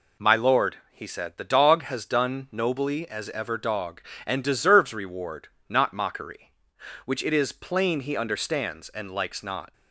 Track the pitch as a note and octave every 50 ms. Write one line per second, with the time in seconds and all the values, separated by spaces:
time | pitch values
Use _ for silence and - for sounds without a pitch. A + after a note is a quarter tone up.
0 | _ _ _ _ G2+ G#2+ A2 A2+ A2+ C3 C3 A#2+ G#2 F#2 - - _ _ _ -
1 | A2 G2+ - G2 F2 E2+ - - G2 - C3 C3 C#3+ D3 D#3+ E3 C3+ - C#3 A#2
2 | - _ B2 A#2+ B2 B2+ C3 C3+ C3+ _ - G#2+ A#2 B2 B2+ C3 C#3 C#3+ C#3+ D3+
3 | E3+ - G#2+ G#2+ G#2 - - A2 A2 A2+ A2+ A2 - A#2 A2 G2+ F2+ E2+ F2 -
4 | _ - - - - - B2 C3+ B2 C#3 C3+ A#2+ - F3 G#3 G3+ D3+ - A#2 A2
5 | G2 F#2 F2+ F#2 F2+ E2+ D#2+ D2 - - _ _ _ _ G#2 B2+ C3+ - - G2+
6 | G2+ F#2 - - D2+ E2 - - _ _ _ _ _ _ _ _ - - - -
7 | - - C3+ C3 - D#3 D#3 D3+ C#3+ - - _ - - F3+ F#3 F#3+ F#3 E3 C#3+
8 | B2 C#3+ C#3+ G2+ A#2 G#2+ G#2 - - - D#3+ C#3+ A#2+ F2+ D#2 D#2+ - - - A2
9 | G#2 G2 F#2 G2 F#2+ F2+ - - - G2 F#2+ F2 D#2+ - _ _ _ _